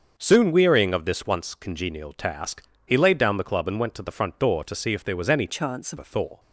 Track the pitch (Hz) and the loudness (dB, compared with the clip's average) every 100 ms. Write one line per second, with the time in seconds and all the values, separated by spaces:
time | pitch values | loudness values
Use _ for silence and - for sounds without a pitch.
0 | _ _ - 220 208 170 180 135 98 90 | _ _ 6 6 6 4 6 4 4 0
1 | 80 90 - 92 - - - 82 90 78 | -2 -4 -2 -2 -4 -12 -10 -6 -6 -6
2 | 73 - 92 76 - - _ _ _ 127 | -12 -8 -8 -6 -10 -10 _ _ _ 4
3 | 190 170 110 101 - 92 85 104 117 - | 4 4 2 0 -2 -2 -2 -2 -4 -6
4 | 87 - 92 - 131 82 - - 117 104 | -12 -6 -6 0 0 0 -4 -6 -4 -4
5 | - 90 90 151 98 - 143 127 - - | -4 -4 0 0 -2 -4 -6 -8 -12 -14
6 | - - 87 - _ | -8 -6 -6 -10 _